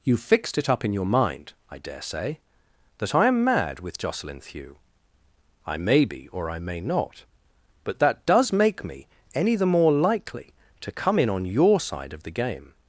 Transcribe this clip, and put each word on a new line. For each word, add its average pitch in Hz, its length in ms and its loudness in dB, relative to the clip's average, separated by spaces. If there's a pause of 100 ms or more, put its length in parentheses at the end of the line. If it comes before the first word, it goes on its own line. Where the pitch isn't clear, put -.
You've 123 160 2
fixed - 380 0
it 175 120 -2
up 127 140 0
in 104 100 0
your 95 120 -2
mind, 92 480 0 (160)
I 71 80 -14
dare 69 240 -12
say, 107 380 -8 (580)
that - 160 -4
I 180 140 4
am 247 160 2
mad 135 360 -2
with 87 180 -10
Jocelyn 76 440 -8
Thew. 69 360 -14 (880)
I 78 120 -4
may 117 280 4
be 67 260 -12
or 87 180 -6
I 82 100 -6
may 87 200 -6
not, 127 440 -6 (600)
but - 160 -6
that 143 260 2
does 226 260 4
make 208 320 2
me 67 240 -12 (280)
any 208 200 2
the 190 100 0
more 170 260 4
likely 175 600 0 (280)
to - 100 -8
come 202 280 0
in 123 100 4
on 95 160 -2
your 165 340 4
side 71 360 -8
of 78 80 -16
the 82 80 -12
game." 82 420 -6 (160)